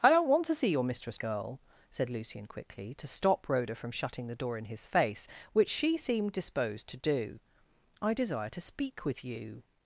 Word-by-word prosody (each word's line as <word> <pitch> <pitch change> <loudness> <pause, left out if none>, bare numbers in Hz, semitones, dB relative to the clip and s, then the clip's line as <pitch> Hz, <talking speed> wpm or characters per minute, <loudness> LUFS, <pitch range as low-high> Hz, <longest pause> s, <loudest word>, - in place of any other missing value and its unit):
"I - - +12
don't 335 0 +6
want 300 +5 +5
to 325 0 +3
see 275 -7 +7
your 140 -7 +2
mistress, 125 -2 -2
girl," 110 +3 -5 0.3
said 130 - -2
Lucian 115 -3 -6
quickly, 105 +2 -12
to 145 - -7
stop 190 +7 +3
Rhoda 125 -5 0
from 120 +1 -9
shutting 120 +1 -4
the 120 - -8
door 120 -1 -4
in 110 0 -9
his 110 0 -5
face, 105 -2 +2 0.3
which 215 -1 +5
she 320 +2 +3
seemed 215 -8 +2
disposed 115 - -1
to - - -6
do. 125 -5 -2 0.6
"I 215 +2 +1
desire 225 - -2
to 175 - -6
speak 270 +9 -1
with 135 -4 -4
you." 110 -3 -10
125 Hz, 200 wpm, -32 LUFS, -, 0.6 s, I